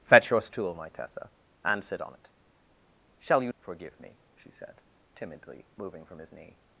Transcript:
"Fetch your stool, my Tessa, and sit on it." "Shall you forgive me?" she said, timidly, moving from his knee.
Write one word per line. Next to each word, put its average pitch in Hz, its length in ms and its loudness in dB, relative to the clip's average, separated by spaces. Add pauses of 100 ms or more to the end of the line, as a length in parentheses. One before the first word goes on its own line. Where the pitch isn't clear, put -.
"Fetch - 260 10
your 113 120 4
stool, 95 340 -6
my 80 140 -12
Tessa, - 400 -14 (320)
and 101 220 0
sit 90 160 -6
on - 140 -10
it." - 160 -20 (880)
"Shall 139 240 4
you 120 160 -4
forgive 85 420 -14
me?" - 180 -20 (160)
she - 160 -20
said, - 320 -18 (320)
timidly, 76 520 -16 (100)
moving 85 280 -12
from 82 140 -20
his 80 140 -18
knee. 80 260 -20 (220)